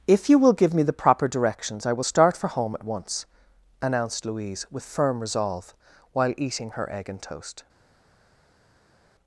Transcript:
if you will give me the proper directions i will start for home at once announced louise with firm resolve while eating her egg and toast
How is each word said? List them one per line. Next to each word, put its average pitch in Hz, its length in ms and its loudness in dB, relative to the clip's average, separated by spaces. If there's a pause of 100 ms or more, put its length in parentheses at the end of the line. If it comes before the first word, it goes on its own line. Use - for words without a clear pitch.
if 196 220 4
you 285 100 8
will 262 140 8
give 175 200 4
me 160 100 2
the 151 100 2
proper - 340 4
directions 113 580 -4
i 120 80 0
will 120 100 -4
start 165 360 4
for - 120 -6
home 113 280 -4
at - 100 -14
once 104 400 -8 (560)
announced 123 440 -4
louise 107 460 -6
with 135 120 -10
firm 131 380 -2
resolve 104 540 -4 (380)
while 127 240 0
eating 120 340 -8
her - 200 -8
egg 101 180 -10
and 95 120 -12
toast - 420 -16 (1600)